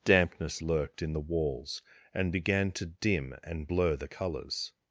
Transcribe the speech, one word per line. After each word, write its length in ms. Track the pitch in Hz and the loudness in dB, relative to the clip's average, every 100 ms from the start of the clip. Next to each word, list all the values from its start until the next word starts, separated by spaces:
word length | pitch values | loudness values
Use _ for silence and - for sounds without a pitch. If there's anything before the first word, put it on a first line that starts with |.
Dampness 600 | - 95 87 - 78 - | 8 6 6 -2 -8 -4
lurked 400 | 80 80 71 - | 0 0 0 -4
in 120 | 80 | -4
the 60 | 78 | -4
walls 640 | 76 82 76 64 67 - _ - _ | -2 0 0 -2 -10 -14 _ -20 _
and 180 | - 92 | -2 0
began 400 | 90 85 98 98 | 0 0 2 0
to 140 | - | -4
dim 500 | 85 82 107 90 65 65 | -8 -2 0 0 -2 -10
and 260 | - 82 76 | -8 -6 -2
blur 300 | 87 87 71 | 2 2 0
the 100 | 71 | -4
colours. 680 | - 92 71 69 - - _ _ | -6 -6 -4 -8 -10 -10 _ _